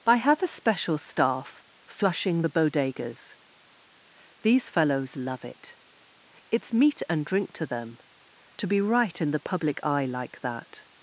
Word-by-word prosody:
I 230 +1 +7
have 290 +6 +4
a 370 - +2
special 205 - 0
staff 130 -2 -1 0.2
flushing 185 -3 0
the 165 0 +2
Bodegas. 145 -4 -1 1.1
These 245 +4 +4
fellows 140 -5 +1
love 130 0 -5
it. - - -12 0.8
It's 230 +1 -1
meat 285 +6 +4
and 155 -3 0
drink 190 +4 -1
to 160 - -4
them 115 -2 -7 0.6
to 200 - -2
be 200 0 +3
right 215 -4 +2
in 150 -2 +1
the 150 - 0
public 155 -3 -2
eye 145 -2 +1
like 125 -1 -6
that. 120 -2 -7
160 Hz, 145 wpm, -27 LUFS, 135-205 Hz, 1.1 s, I